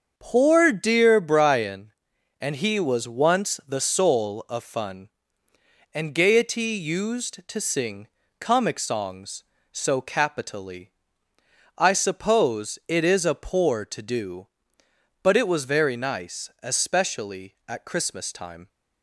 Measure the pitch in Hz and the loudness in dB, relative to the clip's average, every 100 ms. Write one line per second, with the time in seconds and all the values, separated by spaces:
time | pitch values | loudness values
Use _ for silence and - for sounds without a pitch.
0 | _ _ - 240 285 330 330 196 214 233 | _ _ 0 4 6 6 4 2 0 4
1 | 226 220 156 151 151 131 104 98 107 _ | 6 6 4 4 6 4 0 -8 -16 _
2 | _ _ _ _ 139 139 208 214 151 120 | _ _ _ _ -8 -2 -2 0 0 -2
3 | 117 117 151 185 202 - - 135 - - | -4 2 2 2 -2 -8 -6 -4 -2 2
4 | 185 123 104 107 - 120 - 117 104 95 | 2 2 -2 -8 -8 -10 -6 -8 -6 -10
5 | 95 _ _ _ _ _ _ _ _ 151 | -18 _ _ _ _ _ _ _ _ -8
6 | 160 143 185 226 233 233 226 214 151 175 | -4 2 4 4 2 -4 -4 -4 -4 -4
7 | 214 240 - - - 220 - 147 117 101 | -2 -6 -8 -12 -10 -8 -4 -4 -4 -8
8 | 107 _ _ _ - 247 208 - - 113 | -18 _ _ _ 0 2 2 -4 -6 -4
9 | 98 92 98 - _ _ _ - - 135 | -6 -10 -16 -18 _ _ _ -8 -2 -2
10 | - 160 147 - - 104 95 90 87 _ | -2 -2 -2 -2 -10 -12 -12 -14 -18 _
11 | _ _ _ _ _ _ _ - 175 196 | _ _ _ _ _ _ _ 2 2 4
12 | 196 180 202 226 151 107 107 - - 165 | -2 -2 2 4 4 0 -8 -14 -2 0
13 | 160 190 165 139 - 185 170 113 101 - | 2 2 0 -2 -4 0 0 0 -6 -12
14 | 107 123 95 90 104 _ _ _ _ _ | -4 -4 -4 -10 -16 _ _ _ _ _
15 | _ _ 190 202 214 165 127 147 151 120 | _ _ 2 4 2 0 2 2 2 0
16 | 135 110 87 - - _ 123 131 - 180 | -4 -6 -8 -12 -14 _ -4 -2 0 0
17 | 185 - 101 95 95 _ - 120 - 175 | 0 -4 -8 -10 -14 _ -12 -12 -6 -4
18 | - 92 - - 87 85 92 _ _ _ | -4 -6 -12 -12 -14 -14 -20 _ _ _